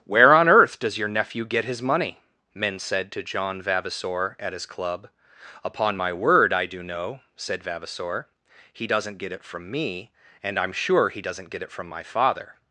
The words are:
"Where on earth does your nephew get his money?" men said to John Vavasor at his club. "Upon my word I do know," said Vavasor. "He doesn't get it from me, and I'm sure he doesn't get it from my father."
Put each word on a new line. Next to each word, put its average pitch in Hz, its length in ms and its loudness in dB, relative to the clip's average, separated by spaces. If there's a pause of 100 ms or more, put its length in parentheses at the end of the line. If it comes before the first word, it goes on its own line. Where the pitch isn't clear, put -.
"Where 123 280 8
on 165 160 8
earth 196 300 6
does 104 180 -2
your 107 100 -2
nephew 107 380 -2
get 110 200 0
his 120 160 -6
money?" 135 380 -2 (340)
men 98 260 -4
said 95 320 -4
to 101 120 -8
John 95 380 -6
Vavasor 92 760 -4
at 92 140 -8
his 90 120 -10
club. 90 440 -8 (540)
"Upon 104 340 -2
my 90 180 -2
word 110 400 4
I 92 120 2
do 90 160 -12
know," 90 380 -8 (160)
said 92 280 -8
Vavasor. 87 640 -8 (440)
"He 117 160 -10
doesn't 107 320 -2
get 92 140 -8
it 92 100 -10
from 87 280 -12
me, 110 400 -6 (320)
and 98 160 -4
I'm 92 140 -2
sure 139 360 2
he 104 120 -8
doesn't 90 300 -10
get 90 120 -8
it 90 100 -12
from 87 160 -10
my 82 140 -10
father." - 540 -2 (140)